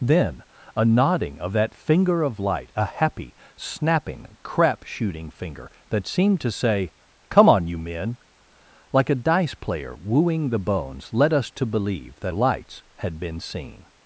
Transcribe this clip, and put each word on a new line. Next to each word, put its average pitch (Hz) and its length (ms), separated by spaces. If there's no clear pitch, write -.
Then 123 420
a 110 80
nodding 117 560
of 92 140
that 107 220
finger 175 480
of 120 160
light 90 360
a 104 100
happy, 117 500
snapping, 110 880
crap 151 420
shooting 82 460
finger 69 420
that 104 180
seemed 190 340
to 120 100
say: 101 400
"Come 208 180
on, 98 200
you 85 100
men," 85 400
like 131 180
a 147 60
dice 160 380
player 71 420
wooing 147 540
the 113 100
bones 80 540
led 139 200
us 139 180
to - 140
believe 101 560
that 90 140
lights 104 520
had 85 220
been 82 220
seen. - 460